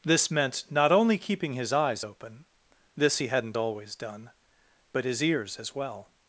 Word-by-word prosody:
This 165 +1 +4
meant 145 -4 0
not 150 0 +4
only 215 +3 +6
keeping 185 -6 -4
his 125 -2 -4
eyes 145 -5 +1
open, 110 +6 -15 0.5
this 145 -1 +3
he 135 - -2
hadn't 120 -3 -2
always 105 -2 -4
done, 110 +1 -13 0.6
but 130 - -2
his 125 +2 -2
ears 145 -12 0
as 115 - -9
well. 140 -1 -8
130 Hz, 170 wpm, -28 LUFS, 115-155 Hz, 0.6 s, only